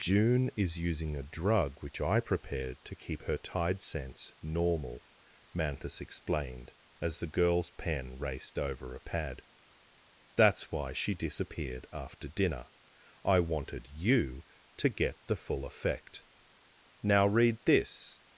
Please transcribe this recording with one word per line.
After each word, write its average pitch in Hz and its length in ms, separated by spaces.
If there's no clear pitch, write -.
"June 117 540
is 85 240
using 78 360
a 69 60
drug 80 640
which - 180
I 87 180
prepared 65 680
to - 100
keep - 280
her 78 120
tide 90 460
sense - 580
normal," 80 640
Manthis 73 480
explained 67 720
as 82 180
the 87 60
girl's 87 460
pen 65 460
raced 67 400
over 65 380
a 64 40
pad. 73 420
"That's 107 360
why 69 220
she - 200
disappeared 76 760
after 71 360
dinner. 73 420
I 95 160
wanted 73 500
you 78 540
to 143 120
get 73 380
the 110 80
full 69 300
effect. - 580
Now 101 240
read 113 380
this." - 560